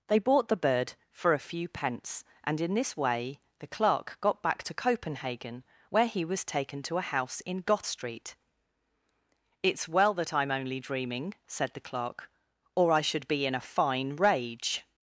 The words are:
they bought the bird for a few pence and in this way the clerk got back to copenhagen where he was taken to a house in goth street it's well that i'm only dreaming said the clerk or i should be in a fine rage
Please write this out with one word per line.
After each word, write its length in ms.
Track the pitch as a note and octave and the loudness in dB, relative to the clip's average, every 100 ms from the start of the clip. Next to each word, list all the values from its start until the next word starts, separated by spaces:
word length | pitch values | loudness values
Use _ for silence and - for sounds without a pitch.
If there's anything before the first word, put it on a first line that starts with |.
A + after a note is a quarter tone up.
| - | 2
they 120 | G#3+ | 2
bought 280 | A3+ C#4 A3+ | 6 4 4
the 80 | |
bird 380 | G3+ C#3+ B2 B2+ - _ | 2 4 2 0 -8 _
for 220 | - F3+ | 0 2
a 60 | D3 | 2
few 280 | - E3+ F3 | 0 -6 -6
pence 560 | - C3+ A#2+ - - - _ | -4 -4 -4 -8 -12 -14 _
and 160 | - D#3 | -4 -2
in 140 | E3+ | 0
this 240 | G#3 C4 - | 0 -2 0
way 420 | C3+ A#2+ B2 C#3+ _ _ | 0 0 -4 -10 _ _
the 80 | D3+ | -14
clerk 500 | - A3 D3+ - - | 2 4 4 -2 0
got 200 | G#3 - | 0 2
back 220 | E3+ - | -2 -2
to 100 | - | -6
copenhagen 880 | E3 B3+ A#3 D#3+ C#3 C3 B2 A#2+ B2 _ _ _ | -2 0 0 -2 -6 -6 -8 -10 -12 _ _ _
where 180 | G#3 A#3 | 2 2
he 180 | G3+ | 0
was 200 | E3 F#3 | -2 -4
taken 380 | - D3 C#3 C#3+ | -2 -4 -2 -8
to 140 | C3+ E3+ | -4 -4
a 60 | |
house 380 | F3+ C3+ B2+ - | -2 -2 -2 -6
in 180 | - F#3 | -6 -6
goth 280 | F3 F3+ | 0 0
street 520 | - - A#2+ A#2 - - _ _ _ _ _ _ _ _ _ _ _ _ | 0 -8 -8 -10 -14 -18 _ _ _ _ _ _ _ _ _ _ _ _
it's 260 | F#3+ - - | 0 0 0
well 260 | E3+ G#3 | 4 4
that 180 | F3+ D#3+ | 4 0
i'm 180 | D3+ C#3 | 0 0
only 300 | C3+ C3 C3 | 0 -2 -6
dreaming 540 | B2+ C3+ B2 B2 E3+ - _ | -4 -4 -2 -4 -6 -10 _
said 280 | - C#3 | -4 -4
the 60 | - | -4
clerk 500 | - B2 A#2+ - - _ _ _ _ | -6 -4 -4 -8 -18 _ _ _ _
or 180 | - F3 | 2 6
i 80 | D#3 | 4
should 260 | D3 D#3 C3+ | 2 -2 -2
be 200 | D3 C#3 | 0 0
in 80 | |
a 60 | C3 | -2
fine 560 | - - D3+ C3 C3+ D3 | -2 0 2 2 -2 4
rage 680 | G3+ D#3 A#2+ A#2 - - _ _ | 4 4 -2 -6 -6 -6 _ _